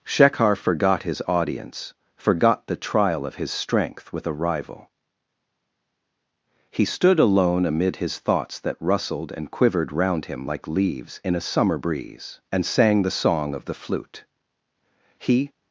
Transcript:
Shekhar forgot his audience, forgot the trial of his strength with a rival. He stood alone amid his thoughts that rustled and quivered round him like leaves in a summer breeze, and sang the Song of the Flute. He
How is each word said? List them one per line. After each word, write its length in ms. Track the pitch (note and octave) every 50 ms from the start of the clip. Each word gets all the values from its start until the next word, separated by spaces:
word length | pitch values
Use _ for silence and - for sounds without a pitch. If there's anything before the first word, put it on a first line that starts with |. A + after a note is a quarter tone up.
| _
Shekhar 520 | - - - C#3 C#3 - - A#2 G#2+ G2+
forgot 480 | - - - F2 D2 G2+ F#2+ F#2+ F2 -
his 180 | F2 D2+ - -
audience, 640 | - F2+ F2 E2+ D#2 C2+ A1+ - - - - - - _ _ _ _ _
forgot 520 | _ - - F#2 E2 A#2 A#2 A2 - _
the 80 | - F#2
trial 500 | - - - - A2 G2+ F#2+ E2 D2 C#2
of 100 | C#2 -
his 160 | - E2 C#2
strength 600 | - - - - A#2+ G#2+ F2 - - - - -
with 160 | - D#2+ -
a 60 | E2+ D2+
rival. 560 | D2 E2 E2+ E2 D2+ C#2 - - - - _ _ _ _ _ _ _ _ _ _ _ _ _ _ _ _ _ _ _ _ _ _ _ _ _ _ _ _ _ _ _ _ _ _ _ _ _
He 140 | - - G#2+
stood 340 | - - - - F#3 F#3+ D#3
alone 460 | C3+ G#2+ G2 G2 F#2 F2 F2 F2+ F2+
amid 320 | E2 D#2 D#2+ F2+ F#2 E2
his 200 | - F2+ D#2+ -
thoughts 420 | - _ - F#2+ D#2+ C2 - - -
that 180 | - - C2+ _
rustled 520 | E2 F2 G2 F#2+ - - D#2+ C#2+ E2 - -
and 160 | - D#2+ -
quivered 400 | - - B2+ A#2 F2 F2 D#2 C#2
round 340 | D2 D#2+ F#2 F#2+ F2+ D#2+ -
him 220 | - D2 C2 C2
like 220 | C2+ D2+ D2 -
leaves 540 | E2+ D#2 F#2 G2 F#2 C#2+ B1+ A#1+ - - - -
in 100 | F#2+ F2+
a 60 | F2
summer 380 | - - - D3+ A#2+ G2 E2
breeze, 640 | C#2 C2+ E2+ D#2+ C#2 A#1+ A1 G#1+ - - - - _ _ _
and 140 | - F#2+ F2
sang 380 | - - - A#2 A2 G#2 G#2
the 80 | F#2 F#2
Song 440 | - - - A2 E2+ D#2 D2+ D2 C#2
of 120 | C2+ -
the 80 | - D#2
Flute. 500 | - - - F#2+ D2+ - _ - - - _ _ _ _ _ _ _ _ _ _ _ _ _ _ _ _ _ _ _
He 320 | - - B2 B2 C#3+ C#3+ _ _ _ _